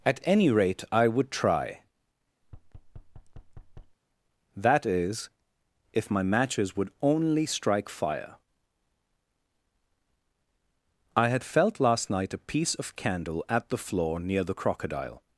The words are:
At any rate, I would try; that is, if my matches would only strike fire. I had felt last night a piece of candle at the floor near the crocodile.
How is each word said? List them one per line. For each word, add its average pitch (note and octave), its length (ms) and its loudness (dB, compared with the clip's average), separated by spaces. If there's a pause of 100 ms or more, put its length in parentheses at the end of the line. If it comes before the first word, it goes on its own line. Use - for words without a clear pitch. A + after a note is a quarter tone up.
At C3 200 0
any F#3+ 260 4
rate, G2+ 420 4
I A#2 160 4
would B2 220 0
try; D2+ 540 0 (2750)
that A#2+ 280 2
is, F#2 440 -2 (640)
if - 180 -2
my G2 120 2
matches G#2 520 0
would G2 160 -2 (100)
only D#3 460 2
strike G#2 420 -2
fire. - 460 -6 (2750)
I A#2 140 4
had B2 140 0
felt F#3+ 380 0
last A#2 280 2
night F#2+ 240 -2
a F#2+ 40 -8
piece - 380 -4
of - 200 -10
candle E2+ 540 -4
at A#2 200 -2
the - 80 -4
floor E2+ 420 -2
near F#2+ 240 -2
the F2+ 120 -4
crocodile. C#2 680 -4 (160)